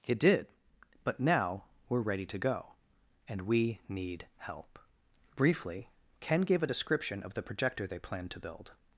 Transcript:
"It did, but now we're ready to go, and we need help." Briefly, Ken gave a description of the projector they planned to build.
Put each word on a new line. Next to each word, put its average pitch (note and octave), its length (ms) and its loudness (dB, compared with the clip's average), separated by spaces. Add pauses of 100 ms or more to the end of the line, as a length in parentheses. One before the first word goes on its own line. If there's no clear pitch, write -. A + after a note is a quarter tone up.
"It A#2 140 2
did, E3+ 280 6 (560)
but - 160 -2
now G#2+ 460 2 (220)
we're B2 140 2
ready G2 240 0
to F#2+ 120 -6
go, A#2+ 360 -2 (540)
and G2+ 140 -4
we A2+ 460 2
need F2+ 400 -6 (100)
help." - 420 -12 (560)
Briefly, A2+ 540 0 (300)
Ken E3 220 2
gave F3+ 220 4
a D3 40 0
description B2+ 580 -2
of F#2+ 120 -10
the G#2+ 80 -4
projector A2 440 -2
they F2+ 120 -8
planned F2+ 340 -8
to F2+ 80 -10
build. E2+ 320 -12 (240)